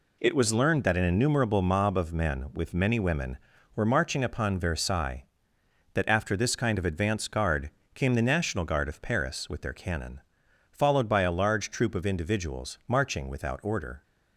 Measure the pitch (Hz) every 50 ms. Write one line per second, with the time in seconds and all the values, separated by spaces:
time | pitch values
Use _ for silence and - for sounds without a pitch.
0 | _ _ _ _ - 120 - 139 120 107 110 113 131 156 165 143 110 95 87 90
1 | 90 87 87 98 127 151 147 143 127 107 104 101 90 90 95 98 101 104 92 92
2 | 85 82 85 82 82 78 69 65 65 - - 82 82 - - 85 95 104 117 117
3 | 95 90 80 71 65 64 64 - - _ _ - _ _ _ - 107 110 127 151
4 | 170 165 - 147 127 113 - - 110 101 98 90 85 85 82 - - - 95 87
5 | 76 67 64 67 - _ _ _ _ _ _ _ _ _ _ _ _ _ _ 101
6 | 95 - 107 110 - - 104 98 120 123 - - 120 117 107 95 85 87 78 80
7 | 104 107 110 104 - - - 110 107 90 78 71 69 71 _ _ _ _ _ -
8 | 139 127 123 117 113 123 143 170 170 - - 101 85 78 80 73 71 69 - -
9 | - - 120 101 67 65 - - - - - - - 69 64 - - 92 87 73
10 | 62 62 62 67 _ _ _ _ _ _ _ _ _ _ _ - 143 147 143 139
11 | 120 107 110 101 92 90 87 87 98 104 110 107 - - - - 123 104 - 92
12 | 80 101 95 87 82 82 110 101 85 78 65 64 65 - - _ _ - 117 135
13 | 139 - - 82 67 67 69 71 - 67 65 - - 101 110 95 73 60 62 69
14 | _ _ _ _ _ _ _